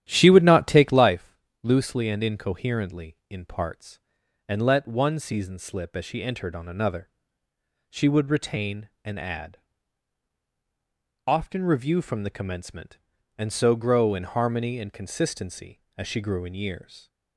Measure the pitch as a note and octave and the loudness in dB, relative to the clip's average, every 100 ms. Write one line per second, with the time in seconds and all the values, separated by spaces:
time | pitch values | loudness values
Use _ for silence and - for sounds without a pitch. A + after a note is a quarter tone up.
0 | - - F3 F#3 E3+ E3 - D3+ C#3 C3 | -4 6 10 10 8 6 6 6 6 6
1 | A#2 F2+ - _ _ _ A#2 C3 - B2+ | 6 4 -8 _ _ _ 2 2 2 -4
2 | A2 G#2 A2+ G#2+ G#2+ F#2 B2+ A#2 F#2+ F2+ | -2 -2 -2 -4 -6 -4 -2 -2 -4 -8
3 | E2 _ _ F#2+ F2 - E2 - - - | -16 _ _ -14 -10 -6 -6 -6 -20 -20
4 | _ _ _ _ - G#2 A#2+ C#3 A#2 A#2 | _ _ _ _ -8 -2 2 0 0 -2
5 | C#3+ D#3 - G#2+ F#2 F#2 - G2 E2+ F#2 | 0 -2 -6 -6 -6 -12 -10 -10 -8 -10
6 | - A#2+ A#2 B2 F#2 E2+ E2+ F#2 G#2+ F2 | -8 -8 -8 -8 -8 -10 -12 -4 -4 -4
7 | - _ _ _ _ _ _ _ _ - | -14 _ _ _ _ _ _ _ _ 0
8 | C#3+ D3 C#3 D3+ - G#2+ G#2 G#2 G#2+ _ | 2 2 2 -2 -2 -6 -6 -8 -14 _
9 | G#2+ G2+ F2+ D#2+ D#2+ - _ _ _ _ | -10 -8 -8 -8 -10 -18 _ _ _ _
10 | _ _ _ _ _ _ _ _ _ _ | _ _ _ _ _ _ _ _ _ _
11 | _ _ - D#3 - F#3+ F#3 C#3 C3 F3 | _ _ -2 -2 -2 -4 0 0 2 -2
12 | - A2+ G2+ - G2 F2+ - E2+ - _ | -2 -6 -6 -6 -8 -8 -10 -16 -18 _
13 | _ _ _ - G#2+ - A#2+ A#2 A#2+ A#2+ | _ _ _ -8 -6 2 2 2 2 2
14 | A2 F#2+ F#2 A#2+ A#2+ A#2 A#2+ A#2+ G2+ - | 2 0 -4 -2 -2 -2 -6 -8 -12 -12
15 | G2 - - - F#2 - F2+ - _ - | -14 -4 -4 -4 -10 -12 -18 -20 _ -12
16 | F#2+ A#2+ G#2 F#2 F2+ F#2+ G2+ E2+ - - | -8 -6 -4 -4 -6 -6 -6 -8 -14 -20
17 | _ _ _ | _ _ _